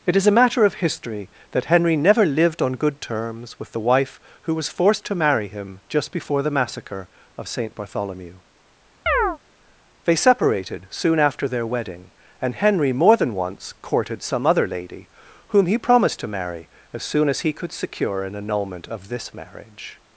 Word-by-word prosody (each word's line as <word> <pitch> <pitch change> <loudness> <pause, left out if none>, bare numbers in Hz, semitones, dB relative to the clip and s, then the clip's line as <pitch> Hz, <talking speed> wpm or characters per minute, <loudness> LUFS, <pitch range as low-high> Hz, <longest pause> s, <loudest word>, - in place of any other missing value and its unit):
It 180 - +2
is 195 0 +4
a 210 - +7
matter 240 0 +6
of 200 - +2
history 110 - -4 0.2
that 125 - -1
Henry 170 0 +4
never 205 +9 +5
lived 165 +1 +2
on 130 - +1
good 145 +2 -2
terms 115 +1 -7
with 110 -1 -11
the 115 - -5
wife 130 +4 +2 0.2
who 160 - -2
was 160 -3 -2
forced 200 +8 +2
to 200 - -3
marry 145 - +2
him 95 -1 -11
just 150 - -2
before 145 -5 -2
the 150 +2 -1
massacre 105 -8 -3 0.3
of - - -10
Saint 115 -3 -5
Bartholomew. 95 -3 -8 1.7
They 170 -1 +4
separated 100 - +2
soon 165 -1 +1
after 145 -2 +2
their 120 -2 -3
wedding, 95 -7 -6 0.3
and 125 -1 -3
Henry 190 -10 +3
more 175 - +7
than 125 - -1
once 95 0 -6
courted - - -3
some - - -2
other - - +4
lady, 90 0 -9 0.4
whom 200 -1 +5
he 200 +6 +1
promised 245 +1 +3
to - - -6
marry 90 -5 -7 0.2
as - - -8
soon 150 -1 +1
as 135 - -2
he 155 -3 -1
could 175 +2 -8
secure 95 - -4
an 95 +1 -7
annulment 100 -4 -5
of 100 -4 -10
this 120 0 -7
marriage. - - -15
130 Hz, 180 wpm, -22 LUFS, 100-170 Hz, 1.7 s, a